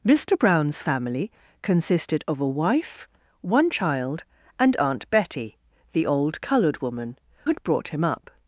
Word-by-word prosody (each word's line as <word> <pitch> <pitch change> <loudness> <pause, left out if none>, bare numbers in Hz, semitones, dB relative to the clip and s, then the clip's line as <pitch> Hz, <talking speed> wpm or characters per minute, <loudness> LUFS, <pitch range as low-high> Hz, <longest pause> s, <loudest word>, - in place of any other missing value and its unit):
Mister 300 - +5
Brown's 165 - +3
family 130 - -2 0.3
consisted 170 -4 +1
of 150 -3 -3
a 140 - +1
wife, 175 - -1 0.3
one 320 +4 +3
child, 140 - -1 0.3
and 260 0 +5
Aunt 135 -2 -1
Betty, 150 - 0 0.4
the 160 - +1
old 145 +1 0
colored 230 - +1
woman 120 -1 -6 0.3
had 320 +1 -1
brought - - -1
him - - -3
up. 485 - -2
155 Hz, 140 wpm, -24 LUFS, 135-225 Hz, 0.4 s, Mister